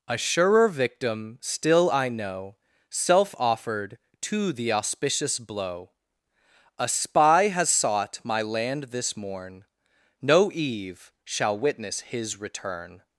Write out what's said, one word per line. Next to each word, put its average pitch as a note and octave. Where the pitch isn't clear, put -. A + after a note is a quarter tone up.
A A#2+
surer G#3
victim A#2+
still E3
I C3
know, G2
Self F#3+
offered A2+
to G#3
the A#2
auspicious C3+
blow: F#2+
A B2
spy E3
has F3
sought G#2
my A2
land A#2
this A#2+
morn, F#2+
No E3+
eve A2
shall G#2+
witness A2
his A2
return! F#2+